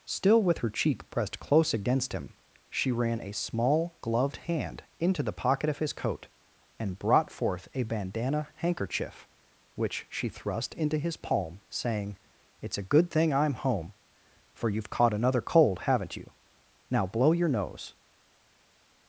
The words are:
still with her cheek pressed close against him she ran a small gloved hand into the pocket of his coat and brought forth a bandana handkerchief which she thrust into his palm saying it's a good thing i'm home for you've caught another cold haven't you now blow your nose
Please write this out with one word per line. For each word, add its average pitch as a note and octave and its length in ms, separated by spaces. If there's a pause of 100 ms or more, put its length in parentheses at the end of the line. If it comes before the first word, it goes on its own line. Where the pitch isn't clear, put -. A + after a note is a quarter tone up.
still A3 360
with F3+ 180
her A#2 100
cheek - 400
pressed - 300
close D#3 340
against B2 400
him D#2 200 (360)
she - 220
ran A#2 280
a G2+ 120
small C#3 720
gloved A#2+ 360
hand B2 460 (140)
into F3+ 240
the A#2 100
pocket C3+ 380
of C#3+ 100
his D3+ 120
coat - 360 (500)
and G2 200
brought C3 320
forth F#2+ 440
a C3 100
bandana A2+ 720
handkerchief G2 720 (500)
which - 340
she - 180
thrust G2+ 460
into D3+ 240
his D#3+ 180
palm F#2 520
saying G#2 500 (440)
it's - 160
a F#2+ 120
good E3+ 200
thing D#3+ 240
i'm C#3+ 200
home G2+ 380 (600)
for A2+ 160
you've G#2+ 200
caught A#2 240
another A#2+ 280
cold A#2 380
haven't A2 360
you - 160 (580)
now A2+ 160
blow A#2+ 260
your E3+ 180
nose F#2 440 (1160)